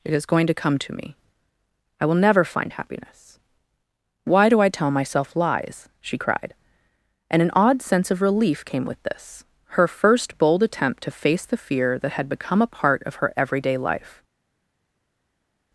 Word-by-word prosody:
"It 155 - -5
is 150 0 0
going 165 -1 +2
to 165 - +2
come 150 -3 -1
to - - -8
me. - - -13 0.8
I - - 0
will 160 +2 +2
never 195 0 +5
find - - -5
happiness. - - -14 0.9
Why 200 +4 +5
do 235 -3 +5
I 200 -1 +5
tell 155 -7 -2
myself 140 +2 -2
lies?" 170 -1 -3
she - - -7
cried, - - -4 0.8
and 165 +1 +3
an 170 0 +1
odd 250 +8 +4
sense 185 0 0
of 195 -1 -2
relief 195 -5 +1
came 135 -3 -5
with - - -9
this, - - -10 0.3
her 180 - +5
first 215 +8 +2
bold 165 +6 +4
attempt 225 - -2
to 150 - -7
face 155 +5 -1
the 245 - -3
fear 130 - -2
that 140 - -5
had 140 -1 -4
become 215 - -1
a 230 - +2
part 140 - 0
of 140 - -9
her - - -2
everyday 135 0 -1
life. 130 - -5
165 Hz, 175 wpm, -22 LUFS, 140-195 Hz, 0.9 s, never